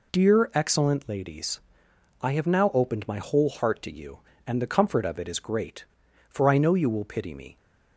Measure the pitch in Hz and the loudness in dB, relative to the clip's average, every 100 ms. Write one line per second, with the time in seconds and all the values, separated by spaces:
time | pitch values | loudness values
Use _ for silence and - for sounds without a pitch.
0 | _ 180 190 214 226 151 - - 143 143 | _ 4 6 6 4 0 0 2 2 0
1 | - 101 90 76 - - _ _ _ _ | -4 -8 -8 -10 -10 -10 _ _ _ _
2 | _ _ 131 147 160 185 202 127 123 110 | _ _ -4 -2 0 2 2 2 0 -4
3 | 101 104 - 147 147 - 113 104 - 76 | -6 -8 0 2 2 0 -2 0 -6 -12
4 | 71 65 _ _ - 120 120 - 202 123 | -14 -16 _ _ -6 -4 0 2 2 0
5 | 95 - 87 82 - 110 - - - _ | -2 -6 -8 -8 -4 -4 -4 -12 -20 _
6 | _ _ _ - 139 139 156 185 139 110 | _ _ _ 0 2 4 2 2 0 -2
7 | 101 - 90 69 65 - _ _ _ | -4 -8 -8 -12 -16 -20 _ _ _